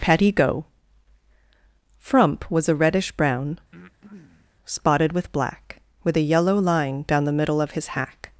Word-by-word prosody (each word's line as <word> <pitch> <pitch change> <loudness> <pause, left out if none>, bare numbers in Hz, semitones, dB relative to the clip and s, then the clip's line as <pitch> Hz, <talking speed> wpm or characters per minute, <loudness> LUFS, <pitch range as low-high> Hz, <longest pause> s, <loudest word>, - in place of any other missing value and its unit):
'Patty 195 +3 +4
go - - +1 1.3
Frump'' 250 - +2
was 165 -1 0
a 165 - +4
reddish 160 +5 +1
brown, 145 +2 -2 1.1
spotted 155 +1 +1
with 180 0 -4
black, - - -6 0.2
with 165 -1 +1
a 150 -1 +1
yellow 175 +5 +3
line 150 -7 0
down 145 -1 +1
the 145 - -1
middle 150 0 0
of 150 - -4
his - - -6
hack. - - -7
160 Hz, 145 wpm, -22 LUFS, 150-175 Hz, 1.3 s, Patty